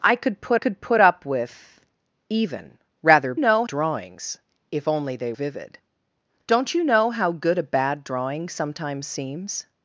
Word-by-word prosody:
I 235 Hz, -, +7 dB
could 245 Hz, -4 st, -4 dB
put 235 Hz, -2 st, +1 dB
could 230 Hz, -4 st, 0 dB
put 230 Hz, -3 st, +4 dB
up 180 Hz, -6 st, +7 dB
with 120 Hz, -4 st, -6 dB, 0.4 s
even 220 Hz, -1 st, -4 dB, 0.2 s
rather 150 Hz, -5 st, +7 dB
know 220 Hz, +1 st, +4 dB
drawings 140 Hz, -, -5 dB, 0.3 s
if 150 Hz, 0 st, -5 dB
only 145 Hz, -4 st, -1 dB
they 120 Hz, -1 st, -5 dB
vivid. 145 Hz, +5 st, -8 dB, 0.7 s
Don't 245 Hz, +7 st, +2 dB
you 345 Hz, -, +2 dB
know 230 Hz, -5 st, +4 dB
how 195 Hz, -7 st, 0 dB
good 170 Hz, +1 st, 0 dB
a -, -, +1 dB
bad 140 Hz, 0 st, -1 dB
drawing 135 Hz, +6 st, -5 dB
sometimes 150 Hz, -3 st, -6 dB
seems? 150 Hz, +6 st, -7 dB
155 Hz, 150 wpm, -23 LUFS, 140-220 Hz, 0.7 s, I